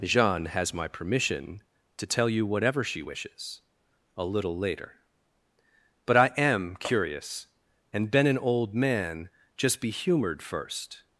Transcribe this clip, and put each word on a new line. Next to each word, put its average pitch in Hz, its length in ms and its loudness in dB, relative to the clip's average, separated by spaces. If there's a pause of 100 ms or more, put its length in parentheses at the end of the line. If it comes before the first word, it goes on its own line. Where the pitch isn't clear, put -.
Jeanne 95 460 2
has 90 260 -2
my 85 140 -4
permission 87 720 -4 (360)
to 98 100 -8
tell 117 220 2
you 110 160 2
whatever 110 380 0
she 80 200 -6
wishes, - 600 -12 (540)
a 92 80 -4
little 92 340 0
later. 92 420 -4 (1040)
But - 120 6
I 127 200 8
am 101 400 2
curious, 82 720 -2 (440)
and 107 180 -2
been 139 160 6
an 135 120 4
old 120 360 0
man 95 560 -2 (260)
just - 240 0
be 113 100 -4
humored 107 520 0
first. - 600 -10 (160)